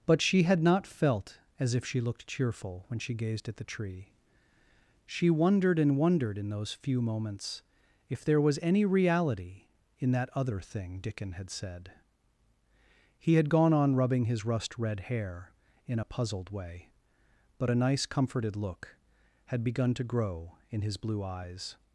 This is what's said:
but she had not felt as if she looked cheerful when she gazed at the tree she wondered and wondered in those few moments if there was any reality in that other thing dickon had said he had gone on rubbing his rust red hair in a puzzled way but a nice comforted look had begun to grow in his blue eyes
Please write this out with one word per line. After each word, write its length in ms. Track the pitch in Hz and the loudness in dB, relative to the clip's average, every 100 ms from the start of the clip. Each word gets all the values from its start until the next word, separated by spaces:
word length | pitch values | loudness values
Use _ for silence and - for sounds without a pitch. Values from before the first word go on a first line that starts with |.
but 160 | - 160 | 4 4
she 220 | - 190 | 4 4
had 200 | 170 185 | 4 4
not 240 | 170 185 - | 4 4 0
felt 520 | - 151 110 - - _ _ | 0 0 0 -4 -20 _ _
as 160 | 131 | -2
if 100 | 123 | -2
she 160 | - 131 | -2 -2
looked 260 | 117 - - | -2 -6 -10
cheerful 580 | - 127 - 101 90 - | -4 -2 -2 -10 -12 -8
when 120 | 117 | -8
she 140 | - | -6
gazed 340 | 113 113 110 - | -6 -4 -4 -8
at 100 | - | -12
the 60 | |
tree 500 | 117 - 101 92 98 _ _ _ _ _ _ _ _ _ | -12 -8 -10 -10 -16 _ _ _ _ _ _ _ _ _
she 240 | - - 175 | -12 0 4
wondered 480 | 156 170 202 185 165 | 4 4 4 4 4
and 200 | 147 139 | 4 4
wondered 400 | 165 175 117 101 | 4 2 0 -4
in 120 | 101 | -6
those 280 | 104 104 - | -4 -6 -8
few 240 | 139 127 | -2 -2
moments 600 | 117 110 110 98 - - _ _ _ _ _ | 0 -2 -6 -8 -10 -12 _ _ _ _ _
if 160 | 135 | -6
there 160 | - 151 | 2 4
was 180 | 147 143 | 4 2
any 220 | 170 196 | 2 2
reality 840 | 202 190 180 170 165 98 87 95 _ _ _ _ | 4 4 4 2 0 -2 -8 -16 _ _ _ _
in 120 | 131 | 0
that 180 | 127 127 | 0 -2
other 260 | 139 127 98 | -4 -4 -4
thing 400 | - 107 90 92 | -6 -10 -8 -8
dickon 300 | 110 - 98 | -10 -8 -10
had 180 | 87 92 | -10 -10
said 400 | - 98 87 92 - _ _ _ _ _ _ _ _ _ _ _ _ | -10 -10 -12 -16 -20 _ _ _ _ _ _ _ _ _ _ _ _
he 160 | - | 4
had 160 | 160 151 | 4 6
gone 240 | 160 160 | 4 6
on 220 | 151 143 131 | 6 6 4
rubbing 280 | 127 127 | 2 2
his 220 | 117 120 107 | 2 0 -2
rust 320 | 113 - - | -2 -4 -4
red 220 | 113 101 | -4 -4
hair 520 | - 120 101 87 92 _ _ _ - | -4 -6 -4 -10 -14 _ _ _ -6
in 140 | 117 | -4
a 60 | |
puzzled 480 | 107 - 113 101 90 | -4 -4 -4 -4 -6
way 380 | 101 87 85 - _ _ _ _ _ _ _ | -10 -10 -14 -18 _ _ _ _ _ _ _
but 140 | 123 | 2
a 60 | |
nice 300 | 120 127 135 | 4 4 2
comforted 520 | - - 131 131 110 101 | 0 0 0 0 -2 -2
look 400 | 104 - - - _ _ _ _ | -6 -6 -16 -20 _ _ _ _
had 180 | - 123 | -6 -2
begun 300 | 117 120 123 | -2 0 0
to 100 | 120 | 0
grow 500 | 120 120 107 82 85 - _ | 0 0 0 -4 -10 -18 _
in 120 | 110 | -4
his 160 | 104 101 | -4 -4
blue 260 | 110 107 | -4 -4
eyes 540 | 95 92 90 90 - - _ | -4 -8 -10 -10 -12 -14 _